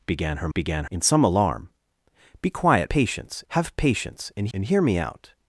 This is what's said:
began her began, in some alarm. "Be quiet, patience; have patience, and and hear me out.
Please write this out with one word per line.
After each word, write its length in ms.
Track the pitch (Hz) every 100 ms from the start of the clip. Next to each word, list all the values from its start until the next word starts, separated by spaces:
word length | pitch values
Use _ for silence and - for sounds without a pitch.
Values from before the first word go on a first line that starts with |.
began 320 | - 82 80 76
her 120 | 82
began, 320 | 82 82 78 71
in 100 | 90
some 240 | - 156
alarm. 460 | 110 92 95 55 - _ _ _ _ _ _ -
"Be 80 | 185
quiet, 420 | - 175 113 76
patience; 560 | 160 113 - - - -
have 280 | 165 170 -
patience, 560 | 147 110 - - - -
and 120 | 104
and 120 | 95
hear 160 | 101 196
me 160 | 156 87
out. 380 | 73 - - _